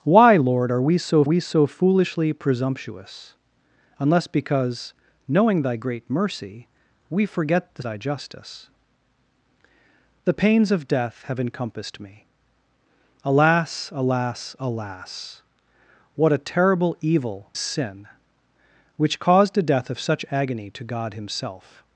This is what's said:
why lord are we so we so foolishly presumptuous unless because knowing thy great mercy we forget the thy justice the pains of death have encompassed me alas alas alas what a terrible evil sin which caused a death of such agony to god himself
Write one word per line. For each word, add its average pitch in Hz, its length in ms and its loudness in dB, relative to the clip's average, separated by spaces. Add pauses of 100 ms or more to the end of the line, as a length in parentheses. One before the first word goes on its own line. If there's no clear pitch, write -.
why 214 340 8
lord 123 340 2
are 123 100 0
we 160 160 2
so 160 260 2
we 156 160 2
so 156 260 2
foolishly 180 680 0
presumptuous 127 1000 -4 (680)
unless 156 260 2
because 131 720 -4 (320)
knowing 190 340 2
thy 127 140 -2
great 117 340 -6
mercy 120 580 -6 (440)
we 196 160 0
forget 170 480 -2
the 131 80 -12
thy 110 140 -8
justice - 720 -10 (1600)
the 175 80 0
pains 214 380 2
of 170 180 -2
death 120 380 -4
have 127 120 -6
encompassed 117 640 -8
me 101 240 -18 (1000)
alas 151 720 2
alas 127 640 -4
alas 107 840 -10 (720)
what 151 180 4
a 135 60 2
terrible 175 640 0
evil 123 560 -2
sin 104 500 -8 (920)
which 151 220 -2
caused 190 380 4
a 196 40 2
death 143 280 0
of 127 100 -8
such - 340 -4
agony 127 380 -4
to - 120 -14
god 113 300 -8
himself 104 720 -12 (100)